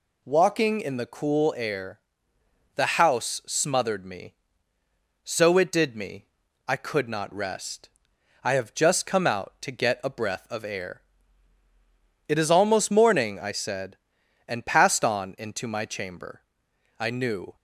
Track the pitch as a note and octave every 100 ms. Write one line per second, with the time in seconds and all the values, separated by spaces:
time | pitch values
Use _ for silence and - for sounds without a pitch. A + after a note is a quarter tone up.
0 | _ _ - D3 F#3+ G3+ A3 G#3+ C#3 B2+
1 | A#2 - D3 D3 D3+ - A2+ F#2+ F#2+ G2+
2 | _ _ _ _ _ _ _ - C3 -
3 | E3+ A#2+ - - - - D3+ C3 A2+ G2+
4 | F#2 F2+ G#2+ _ _ _ _ _ _ _
5 | _ _ - - E3+ F#3 F3+ E3 D3+ A2
6 | F#2 F#2+ _ _ _ _ - C3+ - D3+
7 | A#2 G#2+ G2 G2 F#2+ - - - - _
8 | _ _ _ _ B2 C3+ A2+ - D#3 -
9 | - F#3+ E3 G#2 - _ - A#2+ A#2+ B2+
10 | C3+ - G#2+ F#2 _ A#2 G#2+ G2 F2+ -
11 | _ _ _ _ _ _ _ _ _ _
12 | _ _ - D3+ D#3 E3+ G#3+ A3 - G#3
13 | A#3 F3+ A2 F#2+ G2+ - - F#2+ F#2+ -
14 | _ _ _ _ - A#2 - D#3 F#3 -
15 | B2+ G#2 F#2+ - G#2+ - A#2+ G#2+ A2 -
16 | G2 F2 - - _ _ _ _ _ _
17 | A2+ B2 B2+ G2+ F#2 _